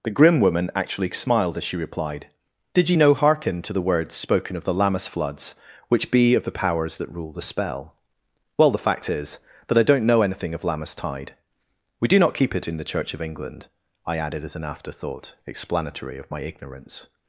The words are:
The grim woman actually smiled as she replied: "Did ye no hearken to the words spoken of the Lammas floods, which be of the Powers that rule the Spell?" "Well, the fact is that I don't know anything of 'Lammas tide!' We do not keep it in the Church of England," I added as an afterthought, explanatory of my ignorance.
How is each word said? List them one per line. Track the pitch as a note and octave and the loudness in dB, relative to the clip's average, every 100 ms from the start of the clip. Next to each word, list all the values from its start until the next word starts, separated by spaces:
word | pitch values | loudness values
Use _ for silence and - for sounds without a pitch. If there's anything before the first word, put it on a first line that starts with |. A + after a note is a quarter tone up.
The | A#2 | -4
grim | G2+ D#3+ D#3+ | 4 6 6
woman | G2 E2+ F2+ | 4 2 -2
actually | G2 - - F#2 | -4 -4 -4 -2
smiled | - - A#2 F2+ E2 | -2 0 0 0 -4
as | |
she | - F2 | -6 -6
replied: | D#2+ - D2+ D2 - _ _ _ _ | -6 -6 -6 -8 -14 _ _ _ _
"Did | F3+ D#3+ | 0 2
ye | |
no | F3 D3 | 4 6
hearken | C3+ D3 D3+ A2+ F2 | 6 4 2 -2 -4
to | - | -4
the | F#2 | -2
words | F2+ E2+ E2 | 0 0 2
spoken | - - G2 - | 0 2 0 0
of | F2+ | -6
the | F2 | -2
Lammas | F2 G2+ F#2+ - | 0 2 2 -2
floods, | F2 D2 D2 - - - - _ | -2 -4 0 -2 -2 -20 -20 _
which | A#2 - | 0 2
be | B2+ A#2+ | 4 4
of | A#2+ | 4
the | A2+ | 0
Powers | - F#2 E2 D#2+ | -4 -2 -2 -4
that | - D#2 | -6 -8
rule | E2+ D#2+ | -8 -8
the | D#2+ | -4
Spell?" | - - F#2+ C2 C#2 _ _ _ _ _ _ - | -4 -2 -4 -6 -10 _ _ _ _ _ _ 2
"Well, | D3+ | 4
the | G#2 | 4
fact | A2 - - | -2 -2 -2
is | D#2 D2 - _ - - | -2 -2 -4 _ -20 2
that | A#2 | 4
I | |
don't | A2+ C#3 | 6 4
know | A2+ A#2 | 4 4
anything | G2+ F#2 F2 | 2 -2 -6
of | E2 | -4
'Lammas | F2 D#2 D#2 | -2 -2 -4
tide!' | - E2+ C#2 C2+ - _ _ _ _ _ _ | -4 -6 -6 -10 -16 _ _ _ _ _ _
We | A#2 | 4
do | G3 | 4
not | E3+ | 4
keep | - C3+ | 2 0
it | F#2 | 0
in | E2+ D#2+ | -4 -6
the | D2+ | -4
Church | E2+ D2+ | -4 -4
of | D2+ | -6
England," | D#2+ D#2+ C#2+ - - _ _ _ | -8 -8 -10 -12 -20 _ _ _
I | - | -6
added | E2 D#2 D2+ | -4 -4 -6
as | D#2 | -8
an | E2 | -8
afterthought, | D#2 C#2+ D#2 - D2 C2 - _ | -8 -10 -14 -10 -8 -8 -14 _
explanatory | - - - E2+ D#2 - C2+ C2 | -12 -10 -2 -2 -2 -8 -10 -12
of | - | -10
my | D2+ | -8
ignorance. | D2 - C#2 C2+ C2+ - - _ | -8 -10 -16 -16 -6 -6 -6 _